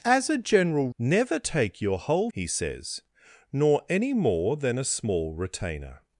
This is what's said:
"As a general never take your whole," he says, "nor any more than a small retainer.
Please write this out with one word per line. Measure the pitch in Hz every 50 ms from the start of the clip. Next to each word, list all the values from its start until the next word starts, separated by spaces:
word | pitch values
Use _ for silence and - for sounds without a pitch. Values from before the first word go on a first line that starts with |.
| -
"As | 233 254 269 254 -
a | 311
general | 269 214 - - 190 180 170 156 147 135 127 120
never | - 117 127 170 208 254 - 339 285
take | - - - 156 117 98 - -
your | 104 101 95 92
whole," | - - 151 180 214 240
he | - - 90
says, | 85 - - 87 73 64 64 64 - - - _ _ _ _ _ - - - _ _
"nor | - 139 147 151 147 143 - -
any | 170 190 233 277
more | 277 226 175 117 92 82 85 107 143
than | 151 139 123 117 131
a | 131
small | - - - - 110 95 85 80 80
retainer. | 80 80 92 92 - - 104 87 80 73 71 67 64 - _ _ _